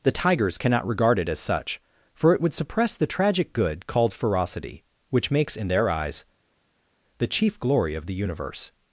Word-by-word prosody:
The 135 - +4
tigers 140 - +1
cannot 120 +1 +1
regard 115 -2 +3
it 85 - -3
as - - +1
such, - - +1 0.4
for 165 +2 +5
it - - -2
would 170 -3 +1
suppress 220 +9 +2
the 155 - 0
tragic 185 +1 0
good 90 -6 -2
called 115 -5 +1
ferocity, 95 -6 -1 0.3
which 125 +1 +1
makes, 150 +1 +3
in 105 -3 -4
their 90 -1 +2
eyes, 75 -3 -2 0.9
the 120 - -1
chief 215 - +1
glory 125 - 0
of 80 0 -8
the 95 - -7
universe. 95 -4 -6
120 Hz, 180 wpm, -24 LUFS, -, 0.9 s, for